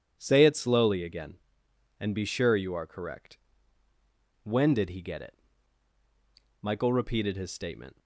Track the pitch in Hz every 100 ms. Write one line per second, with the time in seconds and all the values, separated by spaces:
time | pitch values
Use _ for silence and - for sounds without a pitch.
0 | _ _ - 135 151 - 123 120 113 95
1 | 85 82 78 87 _ _ _ _ _ _
2 | 104 104 104 - 123 107 95 87 82 -
3 | 87 - _ - _ _ _ _ _ _
4 | _ _ _ _ 107 117 147 120 90 92
5 | 87 76 62 _ _ _ _ _ _ _
6 | _ _ _ _ _ _ 104 107 123 123
7 | 120 117 101 95 92 - 87 57 65 _